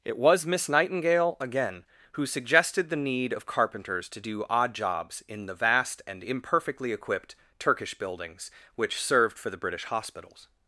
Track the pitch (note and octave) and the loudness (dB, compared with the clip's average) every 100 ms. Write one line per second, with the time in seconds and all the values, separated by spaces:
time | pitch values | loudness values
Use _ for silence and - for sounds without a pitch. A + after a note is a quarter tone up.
0 | - A2+ C#3 F3+ D#3+ F3+ - D3 E3+ F3+ | -6 4 6 6 2 -2 2 2 2 0
1 | E3 E3+ E3+ - C3 C3 A#2 F2+ - - | 2 4 4 0 -2 0 0 -4 -16 -20
2 | - - C#3 C#3+ A#2 D#3+ E3 - E3 D#3 | -12 -4 -2 -2 6 6 6 -2 0 0
3 | C#3 B2+ B2+ B2 - - A2 G#2+ G2 A2 | 0 0 -2 -4 -4 2 2 0 -4 -4
4 | - A2 G#2+ G#2+ - A#2 B2 A2 G#2+ E2+ | -6 -10 -6 -6 0 0 0 0 -2 -2
5 | F2 - - G#2+ G2 F2+ A2+ B2 B2+ - | -6 -14 -12 -10 -10 0 2 2 0 -8
6 | - F#2+ F#2+ C3 - E3 - C3+ B2+ G#2+ | -12 -12 -6 -6 0 0 0 -6 -6 -6
7 | - F#2+ - - _ _ D3 C3 G#2 - | -2 -4 -4 -20 _ _ 0 0 -4 -6
8 | F#2+ F2+ E2+ E2+ - - - - G#2+ - | -8 -6 -12 -12 -16 -16 -16 -4 -2 -2
9 | - C3 A2+ - A2 F#2 F2+ F2 - A2+ | 2 4 4 0 -10 -6 -6 -6 -4 -6
10 | - - - - - _ | -6 -14 -18 -20 -20 _